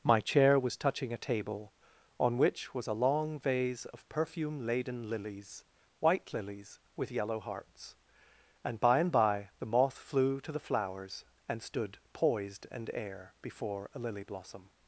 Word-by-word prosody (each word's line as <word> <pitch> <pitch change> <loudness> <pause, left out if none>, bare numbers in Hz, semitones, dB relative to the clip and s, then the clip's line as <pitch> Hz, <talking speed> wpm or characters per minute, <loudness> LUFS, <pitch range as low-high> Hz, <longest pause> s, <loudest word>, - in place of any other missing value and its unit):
My 115 -2 +7
chair 140 +4 +7
was 125 -3 -1
touching 135 -3 0
a - - -3
table 105 -4 -3 0.5
on 120 -1 +3
which - - +3
was 125 -3 -4
a 110 - 0
long 150 +6 +2
vase 125 -3 0
of - - -15
perfume 155 -4 -2
laden 120 -1 -2
lilies, 100 -2 -7 0.4
white 165 +4 +3
lilies 100 -1 -7 0.2
with - - -4
yellow 110 +1 -1
hearts, 110 - -10 0.7
and 115 -2 -4
by 120 +3 +7
and 175 +2 +2
by 105 -5 +4
the - - -5
moth 125 +4 +5
flew 135 -1 +1
to 155 - -8
the 150 - -3
flowers 95 -5 -3 0.2
and - - -3
stood, - - -5
poised 100 0 0
and 115 -3 -7
air, 95 -2 -7
before 100 -1 -6
a - - -8
lily 115 -4 -5
blossom. 95 -1 -12
120 Hz, 160 wpm, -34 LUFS, 100-135 Hz, 0.7 s, My